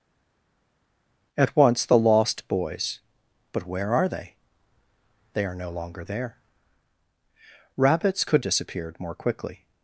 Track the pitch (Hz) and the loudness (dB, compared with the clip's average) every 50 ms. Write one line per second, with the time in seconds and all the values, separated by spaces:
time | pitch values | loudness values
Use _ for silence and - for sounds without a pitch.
0 | _ _ _ _ _ _ _ _ _ _ _ _ _ _ _ _ _ _ _ _ | _ _ _ _ _ _ _ _ _ _ _ _ _ _ _ _ _ _ _ _
1 | _ _ _ _ _ _ _ - 143 - _ 156 143 120 120 - - - - 117 | _ _ _ _ _ _ _ 0 0 2 _ 6 6 6 4 2 2 4 4 6
2 | 113 113 110 110 110 - - - _ _ 113 92 87 80 87 - - - - - | 6 6 4 4 4 2 -4 -10 _ _ -2 -2 -2 -4 -6 -8 -8 -10 -10 -12
3 | _ _ _ _ _ _ _ _ _ _ - 98 87 90 90 92 98 104 117 135 | _ _ _ _ _ _ _ _ _ _ -6 -6 -4 -4 -6 -4 -2 0 0 0
4 | 185 175 - 85 - - _ _ _ _ _ _ _ _ _ _ _ _ _ _ | 0 0 -4 -8 -10 -14 _ _ _ _ _ _ _ _ _ _ _ _ _ _
5 | _ _ _ _ _ _ _ 110 101 92 90 90 90 87 87 85 85 85 85 90 | _ _ _ _ _ _ _ -4 -4 -4 -4 -8 -8 -8 -8 -8 -8 -8 -10 -12
6 | 85 92 101 117 127 117 - _ _ _ _ _ _ _ _ _ _ _ _ _ | -10 -8 -8 -8 -8 -8 -12 _ _ _ _ _ _ _ _ _ _ _ _ _
7 | _ _ _ _ _ _ _ _ - - - - _ _ _ - 131 135 156 165 | _ _ _ _ _ _ _ _ -20 -20 -20 -20 _ _ _ 2 4 4 4 2
8 | - 196 185 - - - - 147 - 95 - - 87 - - 92 82 82 80 - | 0 -2 -2 -2 -2 2 2 2 2 0 -4 -4 -6 -6 -8 -8 -8 -8 -10 -10
9 | 90 85 82 - - - - - - 87 90 _ _ _ _ _ | -10 -10 -10 -4 -4 -4 -4 -4 -8 -10 -10 _ _ _ _ _